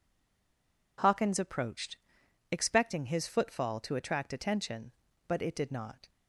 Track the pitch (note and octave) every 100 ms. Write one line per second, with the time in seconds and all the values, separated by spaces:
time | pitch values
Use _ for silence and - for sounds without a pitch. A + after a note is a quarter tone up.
0 | _ _ _ _ _ _ _ _ _ -
1 | G3 G3 G#2+ F#3+ F#2 - A#2+ - - -
2 | _ _ _ _ _ F3 - A3 A#3 E3+
3 | B2 E3 - - - - A#2+ A2 - C3
4 | - D3+ C3+ C3+ - G#3 - A2+ B2 _
5 | _ _ - A#2+ D#3+ - C3+ C3 A2 -
6 | - _